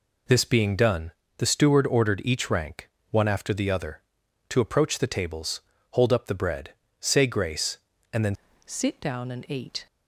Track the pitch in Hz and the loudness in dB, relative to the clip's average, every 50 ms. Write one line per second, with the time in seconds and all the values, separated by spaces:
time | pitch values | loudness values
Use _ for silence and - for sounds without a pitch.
0 | _ _ _ _ _ - 127 120 - _ 139 117 107 101 98 92 117 113 95 82 | _ _ _ _ _ 2 2 2 4 _ 2 2 2 0 2 2 2 2 2 -2
1 | 82 82 _ _ _ _ _ - 117 - - - 151 147 143 139 135 - 127 117 | -6 -10 _ _ _ _ _ -4 -2 -2 2 4 4 6 6 4 4 4 2 2
2 | 113 107 101 - - 123 127 - - - 110 87 78 71 - - - _ _ _ | 2 2 0 -2 -2 -2 -2 -2 -2 -2 -2 -2 -2 -6 -12 -16 -20 _ _ _
3 | _ _ - 110 107 107 101 95 - - 107 95 101 95 95 92 82 78 76 _ | _ _ 0 2 2 2 0 -2 -2 -4 -2 -2 0 0 -2 -2 -4 -8 -12 _
4 | _ _ _ _ _ _ _ _ _ _ - 131 113 - - 143 156 - - - | _ _ _ _ _ _ _ _ _ _ 0 0 0 2 2 0 2 2 0 -4
5 | 135 120 - 104 92 82 80 80 80 - - - _ _ _ _ _ _ - - | -4 -2 -2 -4 -4 -4 -6 -8 -8 -8 -8 -10 _ _ _ _ _ _ 2 2
6 | 127 113 123 117 _ - 104 92 95 87 78 69 76 - _ _ _ _ _ _ | 4 4 4 0 _ -4 -4 -2 -2 -4 -4 -6 -10 -16 _ _ _ _ _ _
7 | - - - 143 139 123 - 107 92 80 78 - - - - _ _ _ _ _ | -4 0 2 2 2 2 0 -2 -2 -2 -4 -6 -6 -6 -8 _ _ _ _ _
8 | _ _ - 117 110 101 101 - _ _ _ _ _ - - - - 269 - _ | _ _ -2 0 0 0 -2 -4 _ _ _ _ _ -14 -6 -2 -2 -2 -4 _
9 | - 156 127 123 123 127 127 127 - - 147 131 113 98 - - - _ _ _ | -6 -6 -6 -6 -8 -10 -10 -12 -8 -8 -8 -8 -8 -10 -12 -12 -12 _ _ _
10 | _ | _